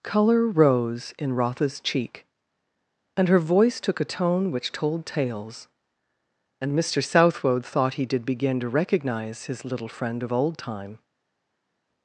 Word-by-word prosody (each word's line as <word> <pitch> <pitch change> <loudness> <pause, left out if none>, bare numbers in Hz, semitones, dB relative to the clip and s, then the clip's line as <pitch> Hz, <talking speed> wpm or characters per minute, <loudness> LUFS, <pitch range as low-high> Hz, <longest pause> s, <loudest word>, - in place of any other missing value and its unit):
Colour 230 +2 +3
rose 125 - +3
in 140 -4 -2
Rotha's 125 +3 -1
cheek, 130 -5 -4 0.9
and 190 -1 +3
her 190 +1 +7
voice 185 +8 +3
took 190 -4 -2
a 155 - 0
tone 180 +2 0
which 125 - -3
told 160 +1 -3
tales; 115 -6 -5 0.9
and 140 +2 -3
Mister 160 -3 +1
Southwode 140 -5 +4
thought 130 0 0
he 135 -1 -3
did 125 -1 -2
begin 130 0 -1
to 120 - -4
recognize 125 - -2
his 130 -5 -8
little 125 -3 -6
friend 120 +1 -6
of 120 0 -5
old 150 +6 0
time. 105 -4 -10
135 Hz, 145 wpm, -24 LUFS, 120-165 Hz, 0.9 s, her